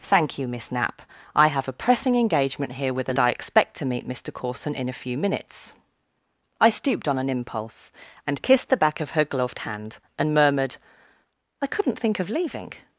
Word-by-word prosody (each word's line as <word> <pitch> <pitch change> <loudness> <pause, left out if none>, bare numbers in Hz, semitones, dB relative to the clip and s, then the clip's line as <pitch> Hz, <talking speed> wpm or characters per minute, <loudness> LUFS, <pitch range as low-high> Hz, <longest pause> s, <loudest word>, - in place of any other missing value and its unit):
"Thank 155 -3 +3
you, 135 - -3
Miss 120 -1 -4
Knapp. 125 -1 -2 0.3
I 150 +1 +8
have 135 -3 -2
a 130 - -4
pressing 250 - +3
engagement 140 - +1
here 135 0 -2
with 130 0 -3
a 130 0 0
I 125 -2 +5
expect - - +2
to - - -4
meet 125 -2 -2
Mister 125 -1 -6
Corson 125 +4 -4
in 130 -2 -3
a 125 - -7
few 125 0 -4
minutes." 200 +7 -3 0.9
I 225 - +8
stooped 235 - 0
on 140 -2 +2
an 130 +1 -1
impulse 115 -4 -5 0.3
and 140 0 -2
kissed 265 0 +4
the 260 - +3
back 155 0 +3
of 150 -4 -4
her 155 -1 +3
gloved 130 -4 -2
hand, 105 +1 -8 0.2
and 150 0 +1
murmured, 140 -3 +4 0.8
"I 280 - 0
couldn't 410 +9 -1
think 220 -4 0
of 185 - -2
leaving." 325 +7 -4
140 Hz, 195 wpm, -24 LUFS, 125-175 Hz, 0.9 s, I